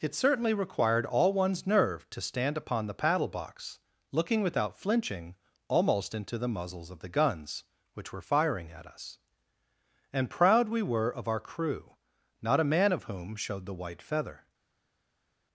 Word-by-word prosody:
It 155 - -3
certainly 245 -5 +3
required 120 - +1
all 170 +10 +4
one's 190 -2 0
nerve 210 0 +3
to - - -9
stand 140 +4 -1
upon 115 -7 -2
the 105 - -7
paddle - - +2
box, - - -9 0.3
looking 170 - +1
without 180 -4 0
flinching 100 - -2 0.3
almost 100 +2 +2
into 110 +2 -5
the 120 +2 -3
muzzles 90 -6 -6
of 95 -3 -14
the 90 - -10
guns, 85 - 0 0.3
which - - -11
were - - -9
firing 145 - +1
at 80 -1 -15
us; - - -13 0.9
and 130 -2 -1
proud 215 +6 +6
we 225 0 0
were 115 - 0
of - - -9
our 110 -1 0
crew, 160 +6 -5 0.4
not - - +3
a - - +4
man 175 +7 +4
of 180 - -1
whom 100 0 -8
showed 100 -3 -5
the 100 - -7
white 85 -1 -9
feather. 155 0 -4
130 Hz, 165 wpm, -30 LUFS, -, 0.9 s, proud